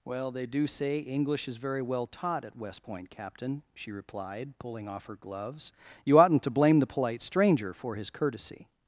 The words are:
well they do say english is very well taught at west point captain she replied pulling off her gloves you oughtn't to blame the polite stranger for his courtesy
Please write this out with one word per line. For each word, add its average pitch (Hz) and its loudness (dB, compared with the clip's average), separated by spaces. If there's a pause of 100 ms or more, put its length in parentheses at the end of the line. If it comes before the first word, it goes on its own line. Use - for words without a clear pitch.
well 127 -6
they 127 -6
do 143 2
say 143 -2
english 143 -2
is 120 -8
very 135 -4
well 123 -2
taught 170 -4
at 110 -14
west 104 -10
point 92 -12
captain 127 -8 (120)
she - -14
replied 101 -10
pulling 113 -10
off 98 -8
her 107 -12
gloves 104 -10 (320)
you 143 10
oughtn't 165 8
to 135 0
blame 151 6
the 131 4
polite 120 -2
stranger 156 2
for 107 -8
his 104 -8
courtesy - -6 (200)